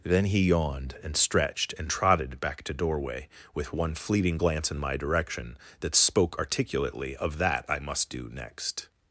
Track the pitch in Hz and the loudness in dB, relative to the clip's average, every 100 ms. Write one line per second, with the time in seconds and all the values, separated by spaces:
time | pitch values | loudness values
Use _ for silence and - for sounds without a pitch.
0 | - 92 101 101 92 85 76 67 65 - | 4 2 4 4 6 4 4 -2 -8 -8
1 | 80 78 - 92 73 - - - 76 - | -4 0 2 2 2 -2 -6 -4 -4 2
2 | 95 87 65 65 76 76 - 71 85 76 | 4 4 2 -4 -6 -6 -8 -2 0 0
3 | 67 62 67 - - 73 73 76 82 82 | -2 -8 -12 -20 -10 -8 -4 -2 -2 -2
4 | - 104 90 82 85 78 76 73 71 67 | 0 2 2 2 2 2 -2 -4 -4 -2
5 | 69 82 80 - 58 62 - - 82 - | 0 0 0 -8 -10 -14 -20 -8 0 2
6 | - - 85 - 78 - 123 67 67 58 | 4 4 2 0 -4 -2 -2 -2 -2 -4
7 | 67 67 87 76 90 65 - 73 71 71 | -8 -4 -6 0 0 0 -4 -6 -4 -6
8 | - 64 60 64 57 - - - - _ | -4 -6 -10 -12 -12 -10 -8 -8 -14 _
9 | _ | _